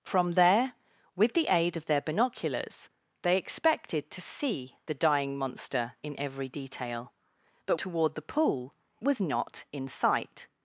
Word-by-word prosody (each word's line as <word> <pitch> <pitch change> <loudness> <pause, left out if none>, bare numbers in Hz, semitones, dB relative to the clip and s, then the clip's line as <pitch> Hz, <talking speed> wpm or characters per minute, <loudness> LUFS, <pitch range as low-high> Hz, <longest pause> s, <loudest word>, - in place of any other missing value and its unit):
From 180 -2 +2
there, 190 +9 +6 0.4
with 215 +5 +3
the 330 -2 +3
aid 175 -2 +3
of 160 - -7
their 150 -2 +3
binoculars, 225 - -1 0.3
they 180 0 +4
expected 315 - +1
to - - -8
see 175 - -3
the 155 - -2
dying 140 -2 +2
monster 130 -2 -3
in 150 -2 -7
every 135 -1 -4
detail. 125 -3 -6 0.5
But - - +2
toward 165 -4 0
the 155 - -6
pool 150 - 0 0.3
was 280 -2 +2
not 175 -8 -2
in 135 -2 -5
sight! - - 0
155 Hz, 145 wpm, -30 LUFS, 135-190 Hz, 0.5 s, there